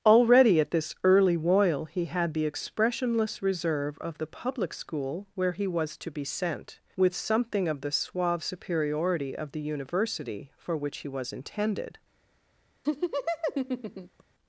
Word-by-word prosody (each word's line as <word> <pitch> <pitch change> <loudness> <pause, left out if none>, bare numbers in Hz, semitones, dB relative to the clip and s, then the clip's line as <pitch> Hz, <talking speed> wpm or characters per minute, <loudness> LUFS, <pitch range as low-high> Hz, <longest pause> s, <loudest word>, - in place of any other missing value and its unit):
Already 235 -3 +9
at 150 - +1
this 160 -2 -1
early 185 -2 +7
woil 170 -2 +3
he 170 +3 -3
had 170 -1 -1
the 155 -1 0
expressionless 225 - 0
reserve 160 -6 -1
of 165 -1 -7
the 155 - -3
public 240 - -4
school 155 +6 -5
where 185 -2 +1
he 195 +3 -3
was 160 -4 -2
to - - -7
be 145 -2 -6
sent, 170 +3 -4 0.2
with 185 -1 +4
something 220 -2 0
of 150 -3 -2
the 145 +1 -4
suave 175 +2 0
superiority 160 -3 -1
of 155 -2 -7
the 155 - -5
university 150 - -3
for 170 - -4
which 145 -2 -4
he - - -8
was 135 -2 -5
intended. 210 +10 -4
170 Hz, 140 wpm, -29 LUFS, 150-195 Hz, 0.2 s, Already